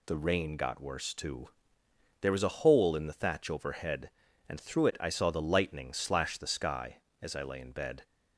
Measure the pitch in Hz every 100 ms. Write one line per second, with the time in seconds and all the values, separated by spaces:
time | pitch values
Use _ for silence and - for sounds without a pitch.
0 | - 80 78 87 80 76 67 62 69 65
1 | - - 78 64 - _ _ _ _ _
2 | _ _ 98 98 98 - 160 143 90 78
3 | 76 - 98 76 - 76 - - 82 69
4 | 62 _ _ _ - - - 160 147 -
5 | 85 - 87 80 78 95 95 71 65 -
6 | - 87 78 - - - 82 65 62 -
7 | _ _ - 71 67 65 64 65 65 64
8 | - _ _